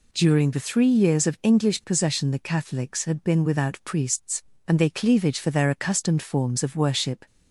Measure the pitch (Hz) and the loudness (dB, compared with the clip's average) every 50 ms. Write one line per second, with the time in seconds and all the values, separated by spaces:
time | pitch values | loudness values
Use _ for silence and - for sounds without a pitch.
0 | _ _ _ - 170 160 151 151 147 143 127 139 - - - 233 247 254 254 226 | _ _ _ 2 2 4 4 4 2 2 -2 -4 -8 -4 0 2 2 4 4 4
1 | 202 170 156 156 - 170 156 _ - 220 226 220 220 214 185 - _ - 185 - | 4 4 2 2 0 -2 -4 _ 2 2 2 4 2 0 -2 -2 _ -4 -2 0
2 | 185 156 143 - 147 139 135 135 _ - 165 160 147 - - 131 127 131 - - | 0 -2 -2 -2 -2 -2 -2 -4 _ -2 -4 -4 -2 -4 -6 -6 -6 -6 -8 -8
3 | - 160 160 151 _ 180 165 165 156 156 151 151 139 135 - - _ - - 160 | -4 -4 -6 -2 _ 0 2 2 2 2 0 0 -2 -2 -4 -8 _ -4 -4 -2
4 | 135 127 - - _ - - - _ - - - _ - 170 151 165 151 _ - | -2 -2 -4 -6 _ -10 -10 -10 _ -16 -20 -18 _ 0 2 2 2 0 _ -2
5 | - 226 247 220 180 151 135 - - 165 143 151 143 143 139 _ - 190 196 - | 2 2 2 4 2 0 -2 -2 -6 -2 0 2 0 0 0 _ -4 -4 -4 -2
6 | - - 165 151 - - - 139 131 123 123 127 - 135 139 160 151 143 131 - | 0 0 0 0 -2 -2 -4 -2 -2 -2 -2 -4 -4 -4 -2 -2 -2 0 0 -2
7 | - 135 123 _ - _ _ _ _ _ | -4 -4 -6 _ -12 _ _ _ _ _